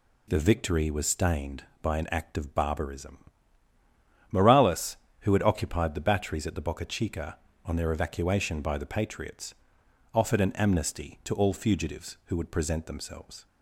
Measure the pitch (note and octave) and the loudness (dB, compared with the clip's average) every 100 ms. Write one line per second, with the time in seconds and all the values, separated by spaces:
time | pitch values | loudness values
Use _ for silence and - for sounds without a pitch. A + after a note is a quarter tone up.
0 | _ _ - E2 D#2 A2+ - E2 D#2 D2 | _ _ -2 2 4 4 2 0 0 -2
1 | C#2+ - F#2 D#2 C#2 C#2 - _ D#2+ D#2 | -4 0 0 0 -4 -12 -16 _ -2 -2
2 | E2 E2+ - - D2 - D2 D2+ C#2+ C2+ | -2 -4 -4 -8 -4 -2 -2 -2 -6 -8
3 | - - - _ _ _ _ _ _ _ | -16 -20 -20 _ _ _ _ _ _ _
4 | _ _ _ F#2+ G#2 C#3 G#2+ D#2+ - - | _ _ _ 6 8 8 6 2 -6 -12
5 | _ _ - G2 G#2+ - - E2+ D#2+ D2+ | _ _ 2 4 4 2 -4 -2 -2 0
6 | D2+ G2 - D#2+ E2 D#2+ D#2 D#2+ E2+ - | 0 0 -2 -6 -6 -6 -6 -6 -8 -6
7 | A2 - D2+ - _ _ - E2 E2 D#2+ | -6 -6 -10 -14 _ _ -6 -2 0 -2
8 | E2+ - F2 G2+ - D#2 D2 D2 D2 G#2+ | -4 -2 0 0 -2 -4 -4 -4 -4 -4
9 | A2 - D2+ - - - _ _ _ _ | -6 -6 -12 -12 -16 -18 _ _ _ _
10 | _ A2+ A2 A2 F#2+ - G#2 F2 D#2 - | _ 0 2 2 2 2 2 2 0 -8
11 | C#2+ - - A2 G2+ F#2 A2 F2+ D#2+ D2+ | -14 -14 -6 0 2 2 0 0 0 -8
12 | - - _ E2+ E2 F2 D#2+ D#2+ D#2+ D2+ | -16 -18 _ -6 -2 -4 -2 -2 -4 -12
13 | - D#2 - - _ _ | -12 -16 -18 -20 _ _